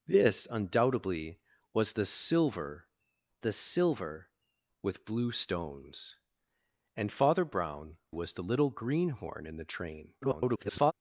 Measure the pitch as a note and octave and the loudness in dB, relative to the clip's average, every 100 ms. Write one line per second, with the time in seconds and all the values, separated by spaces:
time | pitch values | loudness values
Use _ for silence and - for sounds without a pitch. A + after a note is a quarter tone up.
0 | - F#3+ B2 - - A#2 F#2+ A#2 B2+ B2+ | 4 6 6 4 -2 -2 2 4 4 2
1 | F#2+ E2+ D#2 E2 _ _ _ A2 A2 - | -2 -4 -6 -12 _ _ _ 0 2 2
2 | G2 - - E3 D3+ F#2 D2 D#2 _ _ | 2 2 4 4 2 0 -8 -10 _ _
3 | _ _ _ _ A2+ - - - F3+ A#2 | _ _ _ _ -2 0 0 2 2 2
4 | E2+ D#2 - _ _ _ _ _ G2 - | -6 -8 -16 _ _ _ _ _ -4 -4
5 | - A2 A#2+ A2+ - F2+ D#2+ C#2 C2+ - | -4 -2 0 0 0 -2 -4 -10 -8 -6
6 | - - _ _ _ _ _ _ _ - | -6 -10 _ _ _ _ _ _ _ -4
7 | G#2+ - C#3+ E3 E3 F#2+ E2 D2 D#2 D#2 | -4 4 4 4 0 -2 -2 -6 -12 -18
8 | _ E2 E2+ - F2+ B2 C#3+ A2+ A#2 D3+ | _ -6 -4 -4 -2 2 2 0 -2 0
9 | F3+ A#2+ D#2 - D#2 D#2 D#2+ - E2+ D#2 | -2 -4 -8 -10 -10 -10 -10 -8 -8 -10
10 | - _ C3+ C3 B2 A#2 - - D3+ - | -16 _ -2 0 0 -2 -4 2 2 2